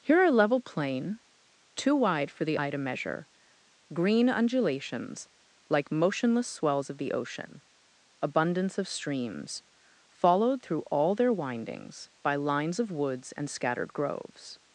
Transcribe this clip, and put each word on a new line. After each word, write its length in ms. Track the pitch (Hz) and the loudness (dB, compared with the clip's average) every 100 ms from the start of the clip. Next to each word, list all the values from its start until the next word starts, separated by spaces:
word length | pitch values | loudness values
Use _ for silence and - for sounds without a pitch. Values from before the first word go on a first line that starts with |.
Here 160 | - 330 | 6 6
are 120 | 359 | 6
level 280 | 240 214 254 | 6 4 2
plain, 600 | - - 143 131 156 220 _ _ _ _ _ | 0 -4 -2 -2 -4 -8 _ _ _ _ _
too 200 | - 262 | -2 2
wide 360 | 294 214 156 147 | 4 4 2 -2
for 120 | - | -2
the 160 | 147 | -2
eye 160 | 147 143 | 0 -2
to 60 | 143 | -2
measure 520 | 135 - - 67 - _ _ _ _ _ _ | -4 -6 -6 -8 -12 _ _ _ _ _ _
green 340 | 156 185 226 247 | -2 2 4 4
undulations, 1000 | - 233 254 196 135 - 120 110 - - _ _ _ _ | 4 2 2 0 -2 -6 -8 -8 -12 -16 _ _ _ _
like 200 | 147 - | 0 2
motionless 560 | 156 180 - 240 233 240 | 2 2 4 2 2 0
swells 440 | - 151 139 139 | -2 0 0 -2
of 80 | 143 | -6
the 160 | 139 | -4
ocean; 480 | - 120 - - 147 _ _ _ _ _ _ | -4 -4 -10 -12 -16 _ _ _ _ _ _
abundance 560 | 151 156 165 175 190 - | 0 2 2 2 -2 -2
of 100 | 190 | -6
streams, 760 | - 151 135 120 73 - - _ _ _ _ _ | -6 -4 -4 -4 -8 -10 -14 _ _ _ _ _
followed 520 | _ 180 180 233 269 | _ 4 4 2 -2
through 200 | - 160 - | -2 -4 -2
all 240 | 147 156 | 0 2
their 180 | 208 247 | 2 2
windings 800 | 202 139 117 110 - 50 - - _ | 2 -2 -6 -8 -10 -14 -18 -20 _
by 140 | 147 143 | -2 -2
lines 420 | 143 143 156 175 | 0 0 0 -2
of 140 | 226 | -4
woods 400 | 156 143 127 - - | -2 -2 -4 -10 -8
and 100 | 143 | -8
scattered 460 | - 127 123 - | -4 -4 -2 -6
groves. 640 | - 143 - - - - - _ | -4 -4 -6 -12 -18 -20 -20 _